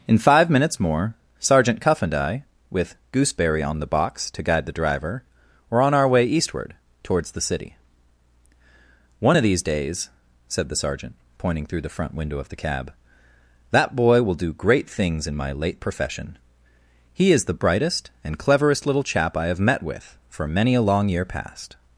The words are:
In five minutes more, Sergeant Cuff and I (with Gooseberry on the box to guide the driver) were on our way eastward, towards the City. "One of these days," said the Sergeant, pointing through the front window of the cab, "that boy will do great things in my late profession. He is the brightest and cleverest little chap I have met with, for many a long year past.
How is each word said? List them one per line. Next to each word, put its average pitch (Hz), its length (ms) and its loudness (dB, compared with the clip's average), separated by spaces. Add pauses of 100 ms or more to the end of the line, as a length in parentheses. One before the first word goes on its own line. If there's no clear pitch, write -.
In 110 100 6
five 156 320 6
minutes 151 300 2
more, 90 360 -2 (240)
Sergeant 123 400 4
Cuff 156 220 0
and 82 120 -2
I 76 300 -2 (280)
(with 87 240 -2 (160)
Gooseberry 85 500 0
on 76 180 -4
the 73 80 -6
box - 440 -2
to - 120 -10
guide 78 220 0
the 76 60 -8
driver) 78 520 -4 (460)
were 117 120 2
on 143 120 4
our 139 140 4
way 123 180 4
eastward, 123 480 -2 (300)
towards 90 280 -2
the - 100 -8
City. - 340 -6 (1400)
"One 147 180 4
of 151 80 4
these 95 180 2
days," 76 480 -4 (380)
said 78 220 -6
the 73 80 -6
Sergeant, 69 400 -6 (200)
pointing 80 300 -4
through 85 140 -6
the 78 140 -10
front 80 200 -6
window 73 240 -4
of 69 80 -8
the - 80 -14
cab, 67 380 -6 (800)
"that 143 240 2
boy 120 260 6
will 95 120 0
do 80 180 -4
great 113 360 0
things 82 380 -2
in 73 80 -6
my 69 160 -4
late 76 300 -4
profession. - 580 -8 (720)
He 185 200 4
is 131 120 4
the 98 80 -2
brightest 104 580 0 (120)
and 76 160 -6
cleverest 143 480 2
little 139 160 0
chap 80 340 -2
I 82 100 0
have 87 120 -2
met 107 240 2
with, - 340 -10 (120)
for - 180 -6
many 107 280 2
a 123 60 2
long 101 280 2
year 90 160 -2
past. - 500 -12 (240)